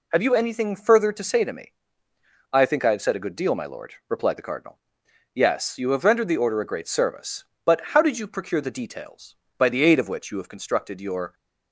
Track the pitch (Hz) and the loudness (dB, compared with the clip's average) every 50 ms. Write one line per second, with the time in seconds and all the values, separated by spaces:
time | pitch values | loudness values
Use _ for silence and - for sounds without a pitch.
0 | _ _ - 170 208 262 247 240 233 233 220 - 220 208 196 - - - 226 220 | _ _ 0 0 2 2 2 2 0 -2 -2 -4 -4 -4 -4 -4 4 6 6 6
1 | 202 214 208 - 196 - - 233 202 123 - - - - _ _ _ _ _ _ | 6 2 -4 -4 -8 -2 0 0 0 -2 -4 -12 -16 -20 _ _ _ _ _ _
2 | _ _ _ _ _ _ _ _ _ _ - 135 135 127 151 135 - 117 107 101 | _ _ _ _ _ _ _ _ _ _ 4 4 4 4 2 0 2 0 0 2
3 | - - 110 98 95 101 87 - 180 180 135 87 76 71 67 55 53 - - - | 0 -2 -2 -2 -6 -8 -6 -4 -2 -2 -2 -2 -4 -8 -10 -12 -14 -16 -18 -20
4 | _ _ 117 - - 101 82 - - - 80 62 _ - - _ _ _ _ _ | _ _ -6 0 0 -2 -2 -2 -6 -8 -10 -8 _ -16 -20 _ _ _ _ _
5 | _ _ _ _ _ _ _ 127 123 101 - - - - - - 123 127 139 131 | _ _ _ _ _ _ _ 2 2 2 2 0 -6 -10 -8 -4 -2 -2 -2 2
6 | 139 202 240 226 233 175 165 127 120 117 110 107 101 - 98 82 82 - - - | 2 2 2 2 0 -2 0 0 0 0 0 -2 -4 -4 -6 -8 -6 -4 0 0
7 | 123 90 - - - - - - _ _ _ _ _ - 165 - - - - 302 | 0 0 -2 -8 -14 -14 -14 -14 _ _ _ _ _ 2 2 2 0 4 4 4
8 | 330 311 233 233 220 - - 196 180 - 175 156 135 131 110 131 120 - - 87 | 4 4 0 -2 -10 -8 -8 -10 -6 -2 -2 -2 -2 -2 -6 -6 -8 -8 -10 -14
9 | - - - _ - - _ _ _ _ _ _ 131 127 120 127 143 165 165 135 | -14 -14 -18 _ -20 -20 _ _ _ _ _ _ 2 2 4 4 4 6 6 4
10 | 107 92 90 78 - - 107 95 90 _ - 95 - - 123 107 - - 101 92 | 2 -4 -6 -8 -8 -8 -8 -8 -8 _ -14 -16 -6 -2 -2 -2 -2 -4 -12 -10
11 | 98 98 92 90 87 85 _ _ _ _ _ _ _ _ | -6 -6 -6 -6 -6 -8 _ _ _ _ _ _ _ _